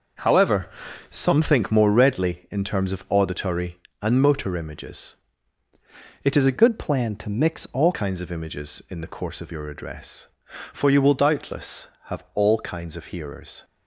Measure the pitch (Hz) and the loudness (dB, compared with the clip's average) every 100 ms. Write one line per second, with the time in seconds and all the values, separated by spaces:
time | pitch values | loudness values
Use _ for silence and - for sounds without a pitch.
0 | _ - 113 156 175 98 90 - - - | _ -4 2 4 4 2 -2 -14 -16 -18
1 | - - - 143 156 135 95 107 104 107 | -8 -2 2 2 4 2 4 4 6 6
2 | 135 127 92 85 _ 104 98 98 95 95 | 4 4 -2 -2 _ -4 -2 0 0 -4
3 | - 101 92 90 95 87 87 - _ _ | 0 2 2 -2 -2 -2 -4 -10 _ _
4 | 107 123 139 139 98 90 78 76 - 82 | 0 2 4 2 -2 -4 -6 -10 -12 -10
5 | - - _ _ _ _ _ _ _ - | -12 -14 _ _ _ _ _ _ _ -20
6 | - _ 143 143 135 127 247 - - 135 | -20 _ 0 4 2 4 4 4 -2 0
7 | 117 104 107 104 160 - - 127 165 - | 0 -4 -6 0 0 0 -6 2 0 2
8 | 101 90 87 85 80 73 76 - - 87 | -2 -2 -4 -6 -6 -8 -8 -10 -8 -10
9 | 80 - 87 - 80 80 76 73 71 76 | -8 -8 -8 -6 -8 -8 -8 -10 -10 -12
10 | - - - _ _ - - - 143 139 | -12 -14 -16 _ _ -18 -16 0 4 4
11 | 139 139 143 156 - - - - - _ | 4 4 2 2 -4 -8 -4 -6 -8 _
12 | - 92 _ - 104 110 - 85 85 80 | -10 -10 _ 0 2 2 -2 -8 -8 -10
13 | - 90 73 69 73 - _ _ | -8 -8 -8 -10 -14 -16 _ _